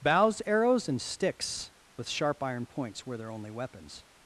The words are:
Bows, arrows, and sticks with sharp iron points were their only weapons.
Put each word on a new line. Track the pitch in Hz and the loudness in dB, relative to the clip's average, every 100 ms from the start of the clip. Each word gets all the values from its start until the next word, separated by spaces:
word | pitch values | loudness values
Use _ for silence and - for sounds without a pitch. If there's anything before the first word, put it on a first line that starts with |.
Bows, | 147 170 220 208 - | 6 6 6 2 0
arrows, | 214 240 254 - | 4 6 4 2
and | 127 | -2
sticks | - - 185 - - - - _ _ | -4 -2 -2 -2 -6 -6 -10 _ _
with | - 117 | -12 -8
sharp | - 147 143 | 0 0 0
iron | 135 123 | -4 -4
points | 117 - 120 98 | -6 -6 -8 -8
were | 131 117 | -8 -8
their | 113 | -8
only | 110 104 | -10 -10
weapons. | 110 127 98 76 - - _ | -8 -10 -10 -18 -18 -20 _